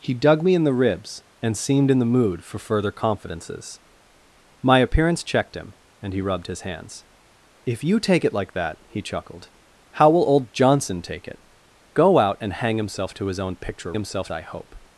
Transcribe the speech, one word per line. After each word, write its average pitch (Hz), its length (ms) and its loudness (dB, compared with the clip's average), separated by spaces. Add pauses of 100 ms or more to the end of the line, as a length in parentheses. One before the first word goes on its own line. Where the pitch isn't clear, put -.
He 131 140 -4
dug 147 260 4
me 185 140 4
in 170 80 2
the 143 100 4
ribs, 117 480 0 (220)
and 113 120 -2
seemed 139 360 2
in 131 80 4
the 120 120 2
mood 104 320 2
for - 140 -12
further 104 340 -2
confidences. 90 880 -6 (840)
My 127 160 6
appearance 160 440 2
checked - 320 -2
him, 85 200 -14 (260)
and 101 100 -6
he 95 100 -4
rubbed 92 280 -4
his 92 140 -10
hands. - 420 -12 (640)
"If 117 180 -4
you 190 160 2
take 180 240 2
it - 100 2
like 98 200 -4
that," 82 240 -4 (100)
he 107 140 -6
chuckled, - 480 -10 (420)
"how 151 180 6
will 170 140 4
old 139 300 2
Johnson 127 480 2
take - 260 -12
it? - 140 -16 (540)
Go 175 220 4
out 101 220 2
and 104 140 -4
hang 113 240 -2
himself 101 380 -6
to 101 100 -6
his 95 160 -4
own 92 160 -6
picture - 360 -10
himself, 98 360 -6
I 82 120 -8
hope!" - 340 -16 (220)